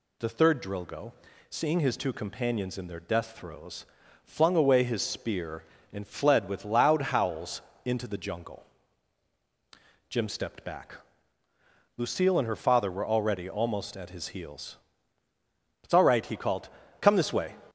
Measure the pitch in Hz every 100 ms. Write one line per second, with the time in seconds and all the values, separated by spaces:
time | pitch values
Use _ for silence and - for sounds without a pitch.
0 | _ _ 113 - 160 147 92 95 87 80
1 | 110 - - - _ - 151 175 143 -
2 | 139 - 101 - 120 117 95 95 90 85
3 | 82 110 110 - 85 76 85 - - _
4 | - _ _ - 160 175 139 127 123 110
5 | - - 117 98 82 80 - - _ 104
6 | 101 - 143 127 98 98 104 113 139 156
7 | 127 123 95 80 87 - - _ 123 123
8 | 120 101 98 87 85 71 - _ _ _
9 | _ _ _ _ _ _ _ - _ _
10 | _ 117 107 - 90 - - 76 - -
11 | _ _ _ _ _ _ _ _ _ -
12 | 120 - 185 180 117 107 - 123 101 90
13 | 101 110 107 95 90 101 117 104 - 95
14 | 87 90 - 95 80 71 - - _ _
15 | _ _ _ _ _ _ _ _ _ 170
16 | 165 120 - 113 117 95 - - - _
17 | 202 208 151 110 82 - -